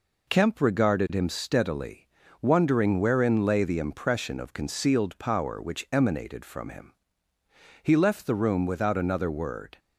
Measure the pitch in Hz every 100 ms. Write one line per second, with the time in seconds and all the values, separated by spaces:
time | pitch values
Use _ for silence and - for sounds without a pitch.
0 | _ _ _ 185 214 - 127 95 107 101
1 | 95 95 87 - - 127 92 73 64 -
2 | _ _ _ - 117 170 160 123 104 95
3 | 107 127 120 110 101 104 90 82 76 -
4 | - 120 - 65 62 - 73 - 143 131
5 | 98 - - 107 69 53 73 - - 139
6 | 123 76 55 60 - - 57 52 - _
7 | _ _ _ _ _ _ - - - 156
8 | 190 208 - 107 110 92 90 92 104 95
9 | 90 92 87 76 80 57 50 - _